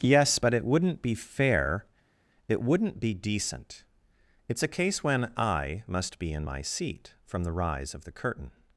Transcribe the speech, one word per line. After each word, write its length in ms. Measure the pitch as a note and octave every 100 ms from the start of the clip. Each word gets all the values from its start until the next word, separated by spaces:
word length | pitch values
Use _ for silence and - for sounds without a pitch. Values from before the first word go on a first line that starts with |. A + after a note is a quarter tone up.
"Yes, 360 | B2+ C#3+ C#3+ -
but 160 | A#2+
it 120 | A#2
wouldn't 360 | - D3 F#3 D#3
be 140 | A#2+
fair, 680 | G#2+ - - C3+ F#2 C2+ F#2+ - _ _ _ _ _ -
it 140 | -
wouldn't 380 | A#2+ F#3 G#3+ -
be 140 | A2+
decent: 720 | F#2+ G#2 G#2+ - B1+ - - _ _ _ _ _ _ -
it's 160 | A#2+
a 40 | D#3
case 360 | - F#3 F#3+
when 280 | D3+ C3 A#2+ -
I 480 | A2+ E2 C#2 E2+ A2
must 320 | F#2 - -
be 120 | E2
in 140 | D2+
my 160 | D2+ C2+
seat 540 | C#2 - F3 - - _
from 200 | _ F2+
the 100 | E2+
rise 400 | E2 E2+ C#2 C#2
of 100 | D2
the 80 | D#2
curtain." 400 | - B2+ - C2+ _ _